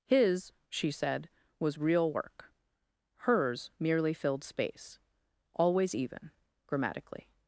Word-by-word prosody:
His, 195 -9 +4 0.2
she 160 - -1
said, 150 +3 -2 0.3
was 155 -1 -1
"real 160 +1 +3
work"; - - -7 0.6
hers 215 - +2
merely 160 -1 +2
filled 140 -2 -2
space, - - -5 0.6
always 180 +2 +3
even 125 - -5 0.3
grammatically. - - -4
160 Hz, 105 wpm, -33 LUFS, 150-180 Hz, 0.6 s, His